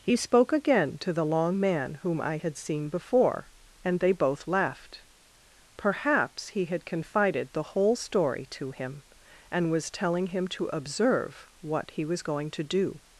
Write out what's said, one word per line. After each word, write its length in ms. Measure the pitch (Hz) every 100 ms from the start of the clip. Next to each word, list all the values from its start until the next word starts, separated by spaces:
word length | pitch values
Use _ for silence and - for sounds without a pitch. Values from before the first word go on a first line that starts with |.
He 140 | -
spoke 360 | 240 - 240 247
again 460 | 311 294 240 143 156
to 140 | -
the 120 | 165
long 340 | 156 160 165 196
man 400 | 196 165 131 151
whom 180 | 185 165
I 180 | 143
had 220 | 156 170 147
seen 320 | - 151 151
before, 640 | 175 - 247 185 - - - - -
and 160 | 185 180
they 140 | 185
both 340 | 190 139 139 -
laughed. 560 | 190 160 135 - - - _ _ _ - - -
Perhaps 760 | - 208 190 285 277 123 - -
he 160 | 208 165
had 180 | 175
confided 640 | - 170 156 214 202 139 131
the 100 | 156
whole 340 | 156 196 202 240
story 500 | - 214 147 127 131
to 220 | - 135
him, 320 | - 131 143 - - - - -
and 200 | 175 165
was 200 | 160 -
telling 380 | - 180 175 185
him 200 | 185 185
to 180 | - 190
observe 800 | 160 139 143 240 165 - - - -
what 300 | 151 156 -
he 120 | -
was 180 | 156 175
going 280 | - 147 151
to 120 | -
do. 360 | 147 185 190 151 _